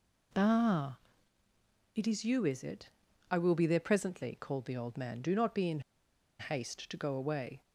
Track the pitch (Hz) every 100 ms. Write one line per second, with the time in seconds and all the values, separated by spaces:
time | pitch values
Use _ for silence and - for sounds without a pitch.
0 | _ _ _ 190 208 226 233 170 139 127
1 | _ _ _ _ _ _ _ _ _ -
2 | 214 208 220 254 175 131 143 202 - _
3 | _ _ _ 180 175 165 165 165 - 202
4 | 190 165 123 113 - 139 123 127 120 127
5 | 127 120 147 196 226 - 175 156 - _
6 | _ _ _ - - 147 117 - - -
7 | 147 135 135 147 123 135 _